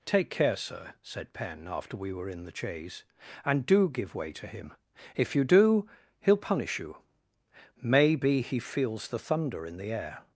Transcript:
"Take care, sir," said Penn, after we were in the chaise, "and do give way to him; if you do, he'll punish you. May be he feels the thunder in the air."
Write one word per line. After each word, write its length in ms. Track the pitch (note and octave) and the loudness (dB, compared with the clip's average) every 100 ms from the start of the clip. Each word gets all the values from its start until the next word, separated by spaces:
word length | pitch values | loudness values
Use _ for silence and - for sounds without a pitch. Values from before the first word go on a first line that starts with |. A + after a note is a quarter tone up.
"Take 240 | - G3+ - | 2 0 0
care, 260 | - C#3+ | 2 2
sir," 380 | F#2+ - F2 F#2 - | 2 -8 -10 -14 -18
said 320 | - - E2 | -14 -12 -12
Penn, 340 | - G#2 D#2+ E2+ | -10 -10 -10 -8
after 280 | D#2+ - | -8 -8
we 160 | G2+ F#2+ | -8 -6
were 180 | F#2 F#2+ | -6 -8
in 160 | F2 | -8
the 100 | F2 | -10
chaise, 480 | - A2 E2 E2+ - _ _ - - | -8 -8 -8 -12 -16 _ _ -20 -8
"and 200 | - C#3+ | 0 0
do 240 | B2 G3 F#3 | 4 4 4
give 260 | B2+ G2 | 0 -6
way 160 | F#2+ D#2+ | -6 -8
to 140 | - G2 | -8 -12
him; 260 | - - - _ - - | -12 -14 -18 _ -20 -10
if 200 | - B2 | -4 0
you 80 | C#3 | 0
do, 440 | C3+ F#3 A3 A3 G3+ - _ _ | 6 8 8 4 0 -18 _ _
he'll 180 | - G3+ | 4 4
punish 420 | - F3+ F2+ - | 4 -2 -2 -6
you. 180 | D#2+ - _ _ _ _ _ - - _ | -8 -14 _ _ _ _ _ -20 -20 _
May 340 | A#2+ C3+ D3+ | 2 4 6
be 260 | D3+ C3+ C3+ | 4 2 0
he 180 | A#2+ B2 | 0 -6
feels 480 | - - B2 A2 - | -4 -4 -2 -4 -6
the 120 | A2+ | -8
thunder 460 | - D#3+ D3+ F2 | -2 -2 -2 -4
in 120 | E2 F2 | -8 -8
the 140 | G2+ | -6
air." 320 | A2 D#2+ - _ | -6 -6 -12 _